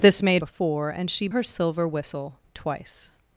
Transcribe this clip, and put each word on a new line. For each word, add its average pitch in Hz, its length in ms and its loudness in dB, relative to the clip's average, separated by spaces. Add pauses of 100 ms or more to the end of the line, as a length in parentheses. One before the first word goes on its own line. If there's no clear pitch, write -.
This 202 220 8
made 185 200 4
before, 151 520 -2
and 175 180 -6
she 196 200 -4
her 240 120 -2
silver 170 460 -2
whistle 143 460 -6 (200)
twice. - 580 -8 (240)